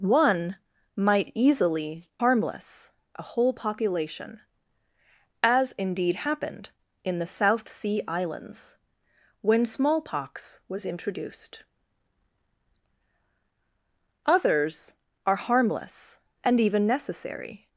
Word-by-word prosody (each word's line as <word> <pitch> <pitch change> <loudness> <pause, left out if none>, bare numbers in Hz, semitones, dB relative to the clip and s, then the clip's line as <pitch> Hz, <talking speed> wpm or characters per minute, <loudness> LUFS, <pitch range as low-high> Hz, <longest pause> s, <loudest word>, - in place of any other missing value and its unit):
One 195 - +3 0.4
might 200 -1 +2
easily 170 - +2
harmless 240 -2 0 0.2
a - - -11
whole 250 +1 0
population, 215 -2 -4 1.0
as 255 +3 +5
indeed 180 -2 -2
happened 300 +1 -5 0.3
in 185 -2 -3
the 170 - -2
South 210 +5 +4
Sea 210 0 0
Islands 170 -1 -3 0.6
when 225 +2 +3
smallpox 230 - +1
was 195 +1 -3
introduced. 180 +3 -6 2.6
Others 155 - +2 0.4
are 195 0 +1
harmless 245 -2 0 0.3
and 245 -1 +4
even 210 -1 +3
necessary. 285 - -2
210 Hz, 85 wpm, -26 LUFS, 175-245 Hz, 2.6 s, as